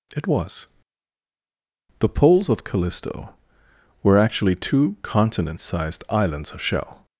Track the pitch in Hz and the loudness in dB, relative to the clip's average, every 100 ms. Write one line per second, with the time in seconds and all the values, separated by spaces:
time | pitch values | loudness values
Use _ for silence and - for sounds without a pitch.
0 | _ 147 190 131 82 - - _ _ _ | _ -6 -2 -2 -2 -10 -14 _ _ _
1 | _ _ _ _ _ _ _ _ _ _ | _ _ _ _ _ _ _ _ _ _
2 | - - 147 180 202 110 - 98 87 - | -2 4 6 6 2 -4 -2 -2 -2 -4
3 | - - - _ _ _ _ _ _ _ | -8 -10 -14 _ _ _ _ _ _ _
4 | 101 98 110 - 98 90 - 135 147 - | 4 6 4 2 0 0 0 2 0 -2
5 | - 107 110 101 78 80 - 87 80 - | -2 2 2 0 -4 -6 -6 -4 -4 -8
6 | - 107 98 73 76 78 - 80 - - | -4 -2 -2 -4 -10 -8 -4 -4 -6 -18
7 | _ | _